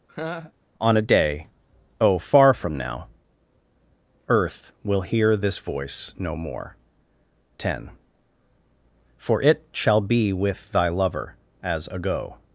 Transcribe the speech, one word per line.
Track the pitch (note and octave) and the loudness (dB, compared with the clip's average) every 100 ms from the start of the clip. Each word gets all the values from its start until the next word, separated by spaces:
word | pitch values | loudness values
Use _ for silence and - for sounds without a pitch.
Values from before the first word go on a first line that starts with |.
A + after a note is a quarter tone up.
| _ - D#3+ E3+ D#3+ _ _ _ | _ -10 -8 -10 -14 _ _ _
On | A2+ A2 | 2 2
a | |
day | A2 G#2 D2+ D2+ - _ _ _ _ _ | 4 2 2 -4 -12 _ _ _ _ _
(Oh, | G#2+ F#2 | 2 2
far | - C#3+ C3+ | 4 6 6
from | B2 F2 D2 | 4 -4 -6
now!) | B1 A#1+ - _ _ _ _ _ _ _ _ _ _ _ - | -6 -8 -12 _ _ _ _ _ _ _ _ _ _ _ 0
Earth | A#2 E2+ - - _ | 0 0 -6 -20 _
will | G#2 G2 | -2 -2
hear | F2+ A2+ A2 G#2+ | 0 0 2 2
this | G2 - | 0 -4
voice | - C#2 C#2 - - - | -6 -6 -4 -6 -6 -8
no | F2+ D#2+ | -6 -4
more; | D#2+ A#1+ - - _ _ _ _ _ _ _ - | -6 -8 -12 -16 _ _ _ _ _ _ _ -6
ten | F#2+ B1+ A1 - _ _ _ _ _ _ _ _ _ _ _ _ | -6 -6 -10 -20 _ _ _ _ _ _ _ _ _ _ _ _
For | - A2 | -2 2
it | C#3+ D#3+ _ | 2 0 _
shall | - - G#2+ | -2 2 2
be | G2+ A#2+ G#2+ | 2 0 2
with | F#2 G2 F#2 - | 0 -2 -4 -2
thy | G2 F2 | 0 0
lover | F2 F#2 D#2 - - _ _ | 0 -2 -2 -10 -16 _ _
As | F#2 E2 - | -6 -4 -4
ago. | F#2 F#2 D#2+ G1+ - _ | -6 -4 -4 -6 -14 _